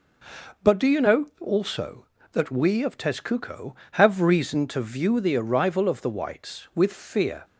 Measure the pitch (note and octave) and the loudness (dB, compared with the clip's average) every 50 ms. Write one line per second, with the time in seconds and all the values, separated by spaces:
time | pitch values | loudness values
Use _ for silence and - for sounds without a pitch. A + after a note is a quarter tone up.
0 | _ _ _ _ - - - - - - - _ - G#3 G#3 G3 C4 C4+ C#4+ D#4 | _ _ _ _ -20 -20 -20 -18 -20 -20 -20 _ 2 2 4 4 2 2 2 4
1 | B3+ G#3 A3 D4 D4 - _ _ E4+ A#3+ G#3+ G#3+ G3 - - - F2 C2 - - | 4 4 4 2 0 -6 _ _ -6 -2 -2 -2 -2 -4 -8 -8 -8 -10 -10 -18
2 | _ _ _ _ _ _ _ D3+ D3+ - C3+ B2 D3 F3+ G#3 A3+ C4+ - - - | _ _ _ _ _ _ _ -4 -4 -2 -2 0 0 2 0 0 -2 -4 -6 -4
3 | - D#3 C3 - _ - A#3 A#3+ - - - - - - - - - - - - | -6 -6 -6 -4 _ -4 -4 -4 -4 -10 -12 -12 -12 -14 -14 -16 -20 -8 4 6
4 | G3 A3 F#3+ F#3+ E3+ E3+ F3+ E3+ C#3+ - - D3 D3 C3 - C#3 A#2 A2 A#2+ C3 | 6 6 6 4 4 4 4 4 2 -2 -2 -2 -2 -2 -2 -4 -4 -4 -4 -2
5 | D#3 G3+ A#3 A#3+ G3 F3+ C#3+ A#2+ A2 A2+ B2 B2+ E3 F#3+ E3 F#3 G3+ F#3+ C#3 - | -2 0 0 0 0 0 0 0 0 0 0 2 2 0 0 0 -2 -2 -2 -2
6 | - B2+ G#2+ G2 E2 C#2+ D#2+ - - - - - - - _ E3 F3+ G3+ - - | -4 -4 -4 -4 -8 -8 -10 -14 -16 -16 -16 -18 -20 -10 _ 0 0 0 0 -10
7 | - - - A3 F3 A#2 D2+ D2+ - _ _ | -20 -6 -2 -2 -2 -2 -4 -8 -14 _ _